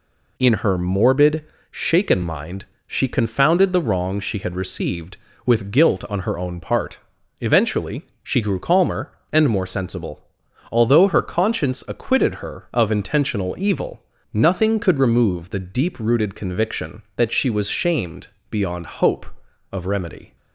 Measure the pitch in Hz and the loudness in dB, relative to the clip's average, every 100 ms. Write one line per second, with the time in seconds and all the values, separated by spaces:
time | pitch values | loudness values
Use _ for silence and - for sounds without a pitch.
0 | _ _ _ _ 127 107 110 90 90 95 | _ _ _ _ 2 4 2 0 0 4
1 | 120 131 147 151 - _ _ - - 165 | 4 6 2 2 -10 _ _ -8 0 0
2 | 170 101 85 78 78 95 - _ _ - | 2 0 0 -6 -8 -10 -12 _ _ -4
3 | 127 - 117 - 143 175 190 180 139 92 | -2 0 -2 2 2 4 2 2 0 0
4 | 92 101 - 101 95 87 92 - 175 87 | 0 -4 -4 -6 -4 -4 -4 -2 -4 -4
5 | 85 - _ _ - 113 101 117 160 92 | -8 -16 _ _ 0 0 2 4 4 2
6 | - 101 92 85 90 87 - 117 76 - | -4 -4 -2 -4 -4 -6 -2 -2 -2 -12
7 | _ _ _ _ 117 156 233 - 80 117 | _ _ _ _ 2 2 2 -2 -4 -8
8 | _ _ - 127 104 92 - 185 147 90 | _ _ -2 -2 0 -2 2 2 2 -2
9 | 143 _ _ 156 147 101 92 104 92 90 | -8 _ _ 0 2 2 -2 -4 -4 -6
10 | 82 76 _ _ _ _ - 117 117 147 | -8 -12 _ _ _ _ -2 2 6 6
11 | 190 151 - - 202 226 131 127 - - | 6 2 0 0 0 0 -2 -2 -8 -10
12 | - 262 143 90 82 73 - - 107 107 | 0 2 2 -2 -10 -12 -4 0 2 0
13 | - 147 139 107 92 - 208 151 80 - | 0 0 0 -2 -4 -2 -2 -2 -4 -8
14 | _ _ _ 104 151 185 220 220 202 143 | _ _ _ 2 2 4 0 2 2 2
15 | 127 120 113 87 82 98 92 120 175 175 | 4 4 2 0 -4 -6 -4 -2 -2 -2
16 | 110 120 104 - 95 90 113 - 80 82 | 0 0 0 -4 -4 -2 -2 -4 -10 -12
17 | _ - 117 - 135 104 101 - 170 156 | _ -2 -2 0 0 0 -2 -2 -2 -2
18 | 87 80 - _ _ 107 92 87 85 - | -4 -10 -16 _ _ -2 -2 -4 -8 0
19 | 160 87 - - - _ _ 95 90 101 | 0 0 -8 -10 -16 _ _ -6 -2 -4
20 | 85 - - _ _ | -4 -10 -18 _ _